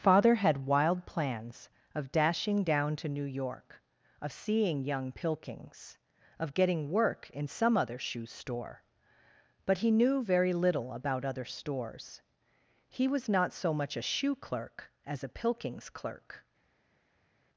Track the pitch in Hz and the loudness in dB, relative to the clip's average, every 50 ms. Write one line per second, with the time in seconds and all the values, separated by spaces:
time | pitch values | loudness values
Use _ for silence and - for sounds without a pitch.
0 | - 202 185 202 202 233 240 208 202 175 143 135 135 135 139 143 151 165 185 180 | 6 8 6 8 8 6 4 6 4 2 2 2 2 2 4 4 4 4 2 0
1 | 175 - - 175 151 135 120 110 113 120 120 - - - _ _ _ _ _ 156 | -4 -6 -4 -2 -2 -2 -2 -4 -6 -10 -14 -16 -20 -20 _ _ _ _ _ -6
2 | 139 131 - 160 151 160 170 - - 214 202 208 190 160 151 147 147 147 151 - | -6 -2 2 2 2 4 2 0 -2 0 0 0 2 2 2 2 2 0 -2 -2
3 | - 147 143 143 143 143 131 135 135 127 120 110 _ _ - - _ _ _ _ | -4 -4 -4 -4 -4 -4 -4 -4 -4 -4 -6 -8 _ _ -20 -20 _ _ _ _
4 | _ _ _ _ - 147 - - - - 214 220 214 185 156 139 131 139 143 135 | _ _ _ _ -8 -8 -8 -6 -2 0 2 2 2 2 0 0 -2 -2 -2 -2
5 | 131 131 - - - 165 156 151 - - 117 - - - - - - - - _ | -2 -6 -6 -2 -2 -2 -2 -2 -6 -10 -10 -10 -12 -16 -18 -20 -20 -20 -20 _
6 | _ _ _ _ _ - _ - 165 147 135 185 185 180 180 160 147 139 165 214 | _ _ _ _ _ -20 _ -8 -8 -4 2 2 2 2 2 -2 -2 -2 0 0
7 | 233 165 - - - - - 147 147 139 - - 226 233 233 185 131 110 120 127 | 0 0 -2 -4 -14 -12 -8 -6 -6 -6 -2 0 2 4 4 2 2 0 -4 -8
8 | - - - 123 113 113 - - - 131 123 120 110 57 - - _ _ _ _ | -8 -8 -6 -8 -8 -10 -12 -10 -6 -6 -6 -6 -6 -10 -12 -16 _ _ _ _
9 | _ _ _ _ _ _ _ _ _ _ _ _ _ - 190 - 214 226 220 220 | _ _ _ _ _ _ _ _ _ _ _ _ _ 0 0 2 4 4 6 6
10 | 240 262 277 277 240 190 180 180 180 180 175 175 175 180 165 143 117 127 117 123 | 6 4 4 2 2 2 4 4 4 2 2 4 4 4 2 2 -2 -4 -8 -4
11 | - 143 131 131 127 139 127 131 123 - - - - 151 139 131 117 110 - - | -2 0 0 0 0 -2 -4 -4 -6 -8 -10 -8 -6 -4 -4 -4 -4 -6 -8 -12
12 | - - - - _ _ _ _ _ _ _ _ _ _ _ _ _ _ - - | -16 -16 -18 -20 _ _ _ _ _ _ _ _ _ _ _ _ _ _ -2 0
13 | 254 262 277 269 - - 202 185 180 147 - - - 170 156 151 143 - - 117 | 0 0 0 0 0 2 2 2 2 0 -2 -2 -2 0 0 0 -2 -2 -4 -6
14 | 113 - - - - 285 285 - - - 127 117 117 - _ - - - _ _ | -4 -4 -2 0 0 -2 -2 -4 -6 -6 -6 -6 -6 -8 _ -18 -18 -18 _ _
15 | _ 139 147 131 - 127 _ - - 233 233 - - 127 123 185 - - _ - | _ -8 -6 -6 -6 -10 _ -2 -2 -2 -2 0 -4 -8 -8 -8 -14 -16 _ -8
16 | - 117 - - _ _ - - _ _ _ _ _ _ _ _ _ _ _ _ | -8 -8 -8 -10 _ _ -20 -20 _ _ _ _ _ _ _ _ _ _ _ _
17 | _ _ _ _ _ _ _ _ _ _ _ | _ _ _ _ _ _ _ _ _ _ _